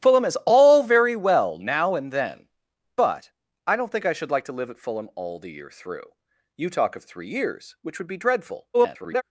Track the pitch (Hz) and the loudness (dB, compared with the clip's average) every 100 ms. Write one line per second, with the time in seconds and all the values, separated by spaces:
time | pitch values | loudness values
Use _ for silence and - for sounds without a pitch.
0 | 262 254 220 - - 247 285 294 240 233 | 6 4 2 -2 4 8 8 8 6 4
1 | 240 233 190 165 95 80 104 147 175 170 | 4 0 2 2 2 -4 -4 -2 -2 -2
2 | 135 135 113 67 _ _ _ _ _ - | -4 -4 -4 -8 _ _ _ _ _ -2
3 | 156 85 - _ _ _ - 220 233 143 | 0 -2 -12 _ _ _ -4 -2 -2 -4
4 | 185 156 147 143 - 127 123 117 - 110 | -4 -4 -2 -4 -4 -8 -10 -8 -8 -8
5 | 107 - 87 85 87 73 71 - 90 82 | -10 -12 -10 -10 -14 -16 -18 -18 -12 -12
6 | - _ _ _ _ - 151 - 107 95 | -14 _ _ _ _ -10 -6 -2 -2 -4
7 | _ 90 87 226 202 - - _ 160 - | _ -16 -10 -6 -6 -8 -16 _ -14 -12
8 | 175 185 240 247 - - _ 240 240 - | -12 -4 -2 -2 -6 -16 _ 0 0 -2
9 | - 254 - | -6 -6 -6